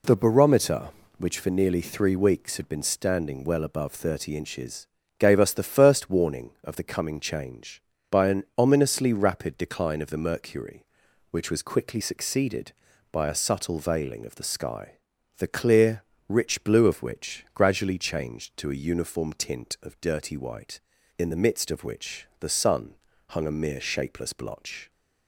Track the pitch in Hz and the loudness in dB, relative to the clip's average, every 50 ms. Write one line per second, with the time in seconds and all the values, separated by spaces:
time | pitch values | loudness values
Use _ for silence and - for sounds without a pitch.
0 | - - 117 95 - 113 110 131 143 147 139 110 - - 80 60 - - - - | 6 4 4 6 4 4 6 6 6 6 6 4 4 0 -2 -4 -4 -10 -18 -20
1 | - _ _ - 92 87 - - - 95 92 95 98 92 87 87 85 - - - | -20 _ _ -6 -6 -6 -6 -2 -4 -2 2 2 2 2 2 0 -2 -6 -2 0
2 | 104 95 95 92 101 101 90 - _ - - - - _ 80 76 69 - - - | 2 2 2 4 4 2 2 2 _ -10 -8 -8 -8 _ -8 -4 -4 -4 -4 -2
3 | - 98 92 90 82 73 67 67 67 78 85 80 78 76 - 78 73 69 - - | -2 -2 0 0 -2 -4 -6 -6 -2 -2 -2 -2 -2 -4 -4 -6 -6 -6 -8 -4
4 | - 85 78 71 - - 76 76 76 - - 65 64 60 - - - _ _ _ | -4 -4 -4 -4 -6 -6 -6 -8 -8 -8 -10 -10 -10 -12 -12 -16 -16 _ _ _
5 | _ _ _ _ - 101 101 98 101 - - - 98 - - - 139 143 139 - | _ _ _ _ 6 6 8 8 6 4 2 -4 -6 0 6 8 8 8 8 6
6 | - - 95 90 87 78 69 62 60 60 _ _ - 71 - - - - - - | -2 0 2 2 2 2 0 -6 -10 -14 _ _ -14 -12 -8 -8 -10 -6 -4 -4
7 | 82 78 78 73 - - 82 78 69 64 62 57 - - - - _ _ _ _ | -4 -4 -6 -6 -6 -6 -6 -6 -8 -10 -14 -16 -18 -20 -20 -20 _ _ _ _
8 | _ _ - 98 95 98 98 98 - _ _ - 120 135 143 143 143 131 - - | _ _ 4 4 4 4 2 -2 -4 _ _ 2 6 6 6 6 6 4 2 0
9 | 131 127 113 101 101 98 90 _ - 85 - - 90 - - - 90 80 78 78 | 0 0 2 4 2 2 2 _ -8 -8 -6 -6 -8 -8 -4 -4 -2 -2 -2 -4
10 | 76 - 78 78 80 82 82 - - - - 71 - - - - _ _ _ _ | -4 -6 -6 -4 -2 -2 -4 -4 -8 -10 -10 -10 -10 -10 -14 -18 _ _ _ _
11 | _ _ _ _ _ _ - 85 - - 82 76 - - - 131 - - - 113 | _ _ _ _ _ _ -6 -6 -4 -4 -6 -6 -6 -2 -2 -2 -2 0 -6 -6
12 | - - - - - - - 131 139 120 - 60 - - _ _ _ _ _ _ | -6 -6 -8 -8 -8 -4 -2 -2 -2 -2 -4 -8 -10 -12 _ _ _ _ _ _
13 | _ _ - 80 76 76 76 - - - 104 92 - - 87 80 73 87 82 80 | _ _ -4 -2 -2 -2 -2 -4 -2 -2 -2 -2 -2 -6 -6 -4 -2 -2 -2 -2
14 | 73 65 58 55 55 57 - - - - - - - 64 57 50 50 - _ _ | -2 -6 -8 -12 -14 -14 -14 -10 -8 -8 -8 -6 -6 -8 -8 -8 -12 -16 _ _
15 | _ _ _ _ _ _ _ - 92 - - - - 120 113 110 110 110 110 107 | _ _ _ _ _ _ _ -6 -6 -4 -4 -2 4 6 8 8 6 6 2 -4
16 | _ _ _ _ _ - 98 120 - - - - _ 104 107 117 117 95 80 - | _ _ _ _ _ 0 0 0 0 0 -6 -4 _ 4 6 6 6 6 4 2
17 | - 60 58 _ - - - - - _ _ - 101 95 95 - 107 95 95 87 | -6 -10 -10 _ -12 -14 -14 -14 -18 _ _ 4 4 4 4 2 -2 -2 -2 -4
18 | - - - 78 67 60 58 57 - - _ - - 73 69 69 71 82 87 85 | -4 -4 -4 -4 -6 -6 -10 -14 -16 -16 _ -8 -6 -6 -6 -4 -2 0 0 0
19 | 82 - - 85 80 78 - - - - 71 62 58 _ - _ - 73 - _ | -2 -2 -4 -4 -4 -4 -4 -8 -6 -6 -6 -8 -8 _ -14 _ -14 -18 -16 _
20 | - 85 78 76 - - 78 67 64 60 58 55 - - - - _ _ _ _ | -4 -2 -2 -2 -4 -8 -10 -8 -8 -10 -10 -12 -14 -16 -20 -20 _ _ _ _
21 | _ _ _ - 87 85 82 85 104 117 107 - - - 80 - - 62 - - | _ _ _ -6 -4 -4 0 2 2 0 0 0 -6 -6 -6 -8 -6 -10 -10 -10
22 | - - - - - _ _ _ - - - - - 113 85 65 55 - - _ | -12 -14 -14 -14 -16 _ _ _ -6 -4 -4 2 2 2 2 2 -2 -10 -18 _
23 | _ _ _ _ _ _ - 82 78 78 76 78 78 76 71 65 - - - - | _ _ _ _ _ _ -6 -4 -4 -2 -2 -2 -2 -4 -4 -6 -6 -6 -4 -4
24 | 65 - _ - 62 - - - 62 - - _ _ - - - - _ _ _ | -4 -6 _ -10 -10 -10 -10 -10 -10 -10 -10 _ _ -16 -16 -16 -18 _ _ _
25 | _ _ _ _ _ | _ _ _ _ _